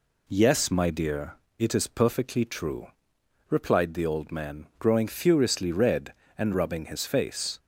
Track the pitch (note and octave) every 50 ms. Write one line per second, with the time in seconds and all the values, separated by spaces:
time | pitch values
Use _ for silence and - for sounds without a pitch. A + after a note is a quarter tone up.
0 | _ _ _ _ _ _ G2 F#2+ G#2+ B2+ D3 - - - F#2+ F2+ F2 F2 D#2+ E2
1 | D#2+ D2+ D2 C#2+ D2 - - _ _ _ _ _ A#2 A2+ - A2+ - - _ -
2 | A#2 A#2 - - B2+ - - B2 A#2 - - - E2+ D2+ C2 A#1+ A1+ - _ _
3 | _ _ _ _ _ _ _ _ _ _ D3+ D3+ - - A2 F2+ F2 E2+ D#2+ F2
4 | E2 D#2+ D#2 D#2 D2 - D#2+ D#2+ D2+ D2 D2 D2+ D#2 _ _ _ - A2+ A2 A2+
5 | A2+ G#2+ - - - F3 E3+ D3+ B2+ G#2+ - - F#2 F2 D#2+ F2+ A#2+ A#2 E2+ C#2+
6 | C#2 - - _ _ _ _ - G#2+ G#2+ F#2+ F#2 E2+ D#2 E2+ E2 D#2+ - - -
7 | - - - C3 F2 A1 - - - - - - _